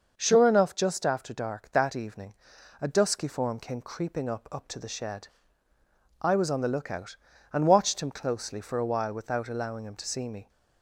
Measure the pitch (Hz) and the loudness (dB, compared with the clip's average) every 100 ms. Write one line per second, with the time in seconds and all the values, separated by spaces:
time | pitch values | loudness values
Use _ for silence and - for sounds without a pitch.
0 | _ _ - 226 240 214 185 - 185 - | _ _ 6 8 8 6 4 2 -2 0
1 | 151 131 - 120 113 104 - - 135 131 | -2 -2 -6 -8 -6 -8 0 2 2 -2
2 | 110 104 98 - _ - - - 147 196 | -10 -10 -16 -16 _ -20 -20 -8 0 2
3 | 202 - 147 - 123 113 - 123 - - | 2 0 -4 -2 -2 -4 -8 -10 -10 -6
4 | 170 165 127 113 - 139 _ 113 113 - | -6 -4 -6 -6 -8 -14 _ -14 -12 -8
5 | 110 101 - _ _ _ _ _ _ _ | -8 -10 -14 _ _ _ _ _ _ _
6 | _ _ 165 196 165 135 123 139 - 92 | _ _ 0 2 2 0 0 -2 -4 -8
7 | 95 - _ _ _ 147 156 196 - - | -10 -20 _ _ _ 0 8 6 6 -4
8 | 143 - 135 120 - 104 - 123 117 117 | -8 -6 -4 -4 -6 -10 -6 -4 0 -2
9 | 110 107 - 120 117 117 117 113 107 104 | -2 -6 -6 -6 -4 -6 -6 -8 -12 -12
10 | - 131 123 104 104 _ _ _ | -8 -6 -8 -10 -16 _ _ _